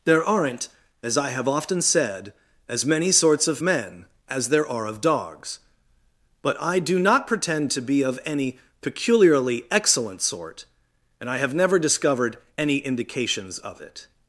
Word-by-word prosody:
There 160 0 +4
aren't, 160 - -1 0.3
as 120 +2 -1
I 140 -1 0
have 130 0 -5
often 155 +6 -1
said, 100 - +1 0.3
as 120 0 -2
many 160 +5 +1
sorts 160 -3 +6
of 160 -1 -3
men 125 - -2 0.2
as 125 -2 -3
there 150 0 +2
are 115 -3 -6
of 110 0 -10
dogs; - - -3 0.8
but - - -1
I 175 +3 0
do 180 +1 0
not 210 +9 +3
pretend 160 - -2
to 135 - -2
be 140 +3 0
of 130 -1 -3
any 135 -4 -4 0.2
peculiarly 145 - +3
excellent 120 - +2
sort, - - -4 0.5
and 125 - -11
I 130 0 -3
have 140 0 -2
never 185 +2 +3
discovered 140 -7 +1 0.2
any 145 -2 +1
indications 120 -7 -4
of - - -14
it. - - -17
140 Hz, 160 wpm, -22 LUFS, 125-165 Hz, 0.8 s, sorts